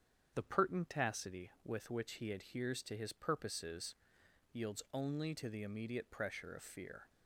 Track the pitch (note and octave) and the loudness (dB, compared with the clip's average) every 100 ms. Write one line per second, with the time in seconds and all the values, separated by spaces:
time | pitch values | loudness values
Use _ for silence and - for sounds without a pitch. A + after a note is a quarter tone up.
0 | _ _ _ - - - F#3+ F#3 E3+ D3+ | _ _ _ -4 4 6 6 4 2 4
1 | A#2+ - G2 F#2 F2+ - - A2 - A#2+ | 4 4 -6 -6 -8 -10 -2 -2 2 0
2 | A2+ - A2 G2 - B2 B2 B2+ - G#2+ | 0 -2 -2 -2 -2 0 0 0 -2 -4
3 | G#2+ - - D#3 G#2+ - E2 E2 - - | -4 -2 2 2 2 -2 -4 -4 -6 -8
4 | - - - - _ A#2 A2 G2+ - C3+ | -20 -20 -20 -20 _ -2 0 -2 -4 0
5 | C#3 D3 D#3 D#3 A#2+ G#2+ G#2 G#2 A2+ A#2+ | 0 2 0 0 -2 -2 -2 -2 0 -2
6 | - - G2+ - E2+ F2 - - F2+ - | -2 -2 0 0 -6 -8 -8 -8 -8 -10
7 | - - | -14 -20